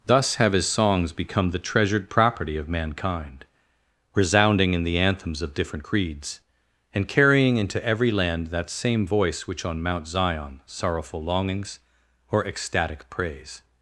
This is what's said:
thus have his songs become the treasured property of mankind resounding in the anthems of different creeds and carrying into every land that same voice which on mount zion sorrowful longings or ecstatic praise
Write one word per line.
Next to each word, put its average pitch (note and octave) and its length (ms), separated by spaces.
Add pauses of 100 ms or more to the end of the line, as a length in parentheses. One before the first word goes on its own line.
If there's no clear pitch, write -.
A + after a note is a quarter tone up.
thus B2+ 280
have G#2+ 180
his F2+ 140
songs F#2+ 460
become F2+ 380
the F2+ 80
treasured G#2 500
property F2 480
of D2+ 120
mankind D#2+ 760 (720)
resounding G2 580
in F2 100
the E2+ 140
anthems F2+ 460
of D2 100
different E2 320
creeds D#2+ 580 (540)
and G2+ 140
carrying C#3 480
into G2+ 280
every A2+ 280
land E2+ 360
that E2+ 220
same A#2 360
voice F#2 420
which - 160
on D#2+ 180
mount E2+ 240
zion D#2+ 600
sorrowful E2 560
longings F#2+ 580 (500)
or G#2 160
ecstatic E2 640
praise D2+ 520 (200)